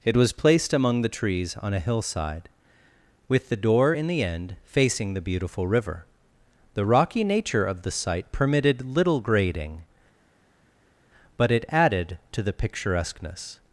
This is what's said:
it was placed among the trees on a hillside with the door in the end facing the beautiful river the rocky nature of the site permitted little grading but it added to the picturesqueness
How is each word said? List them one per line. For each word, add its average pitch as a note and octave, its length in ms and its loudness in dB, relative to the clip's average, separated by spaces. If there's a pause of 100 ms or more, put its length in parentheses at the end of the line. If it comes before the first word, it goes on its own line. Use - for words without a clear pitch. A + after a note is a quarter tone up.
it A2+ 120 0
was A#2+ 180 4
placed D#3 400 2
among B2 280 2
the A2+ 80 0
trees F2+ 520 -2
on G2+ 120 -2
a G2 60 0
hillside E2 720 -4 (760)
with C3 220 -2
the B2 60 0
door A2+ 380 4
in D#3 160 -2
the E3+ 160 -2
end F2+ 320 -6 (160)
facing A#2 420 0
the F#2+ 80 -4
beautiful F2+ 460 -4
river G2 380 -2 (720)
the G#2 100 0
rocky C#3+ 380 4
nature G3 420 0
of F#2 180 -4
the - 80 -4
site - 400 -4
permitted C#3 640 2
little E3+ 240 2
grading F2 680 0 (1500)
but A#2+ 140 4
it A#2 180 2
added G2 480 2 (160)
to A2 100 -4
the F#2+ 100 -2
picturesqueness - 1040 -6 (140)